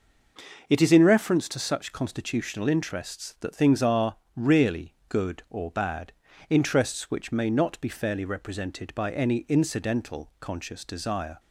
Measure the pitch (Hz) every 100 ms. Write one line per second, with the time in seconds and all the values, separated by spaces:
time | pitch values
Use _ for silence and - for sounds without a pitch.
0 | _ _ _ - - - _ 143 156 165
1 | 170 214 - 175 - 127 - 143 - -
2 | 117 - - 120 - 107 110 160 156 90
3 | - - - _ - - 147 123 123 117
4 | 110 - _ - 120 156 120 82 82 _
5 | _ 110 92 85 _ 110 82 - 95 82
6 | 87 _ _ - - 160 147 143 120 -
7 | - - - 117 113 117 170 - 117 -
8 | 110 101 95 98 - 95 92 - 92 -
9 | 104 - 123 120 - 151 156 - 107 117
10 | - 76 78 _ - 85 - 92 - 90
11 | 113 101 80 82 _